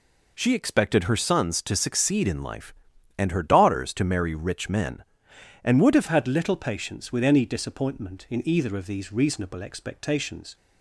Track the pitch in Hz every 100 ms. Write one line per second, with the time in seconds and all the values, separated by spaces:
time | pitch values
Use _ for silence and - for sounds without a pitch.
0 | _ _ _ - 233 247 - - 104 110
1 | 87 113 - 170 87 82 - 101 - -
2 | - 208 127 71 67 55 - - _ _
3 | _ - 95 92 80 165 202 65 64 -
4 | 92 90 85 78 87 - - 101 69 -
5 | - _ _ - - - 117 127 240 294
6 | - 160 123 147 160 185 - 101 - 101
7 | - 123 131 143 113 117 - - 135 139
8 | 98 95 - 123 156 170 127 98 92 98
9 | 92 101 147 - 92 90 98 - - -
10 | - 147 - 85 - - _ _